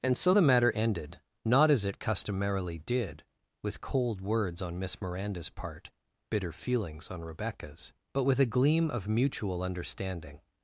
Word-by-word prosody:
And 130 -1 +3
so 180 - +6
the 200 +1 +7
matter 125 -5 +6
ended, 90 -7 -2 0.2
not 135 +7 +6
as 120 -9 +5
it 100 - -3
customarily 100 -4 -1
did, 115 +5 -3 0.4
with - - -5
cold 120 -7 -1
words 100 -4 -1
on 90 0 -4
Miss 95 -1 -3
Miranda's 90 -2 -4
part 90 -5 -10 0.4
bitter 95 -6 -1
feelings 90 -6 -3
on 90 -2 -7
Rebecca's, 80 -2 -7 0.2
but 135 -1 +1
with 135 0 +3
a 135 - +7
gleam 145 +7 +3
of 105 -4 -4
mutual 110 -6 0
understanding. 90 -4 -4
100 Hz, 160 wpm, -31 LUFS, 90-125 Hz, 0.4 s, the